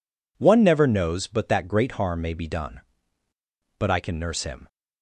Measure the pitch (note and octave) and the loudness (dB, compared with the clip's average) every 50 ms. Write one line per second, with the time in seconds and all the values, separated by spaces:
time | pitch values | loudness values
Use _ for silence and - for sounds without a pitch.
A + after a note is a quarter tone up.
0 | _ _ _ _ _ _ _ _ A#2 E3+ G#3+ A#3+ A3+ F3+ D#3+ C#3+ D3+ C3+ A2 G2 | _ _ _ _ _ _ _ _ 4 4 6 6 6 4 6 4 4 2 4 0
1 | F2 E2 E2 G2 - - - A2 - - A2 F#2+ E2+ F2+ G2+ G#2+ B2 B2+ - - | 0 0 -2 -4 -8 -6 -6 -6 -2 -2 -2 -2 -2 -2 -2 -2 -2 -2 -2 -4
2 | G#2 F2+ E2+ E2 D#2+ E2 E2 D#2+ E2+ D#2 - E2 D2+ B1+ B1 B1+ _ _ _ _ | -4 -4 -4 -4 -6 -6 -6 -8 -8 -8 -6 -8 -8 -10 -12 -18 _ _ _ _
3 | _ _ _ _ _ _ _ _ _ _ _ _ _ _ _ _ G#2+ F#2+ F#2 F2+ | _ _ _ _ _ _ _ _ _ _ _ _ _ _ _ _ -2 -2 -2 -2
4 | - - F2 D#2+ E2 E2+ D#2+ - - D#2+ B1+ A#1 - _ _ _ _ _ _ _ | -2 -4 -6 -6 -6 -6 -8 -8 -10 -10 -12 -14 -20 _ _ _ _ _ _ _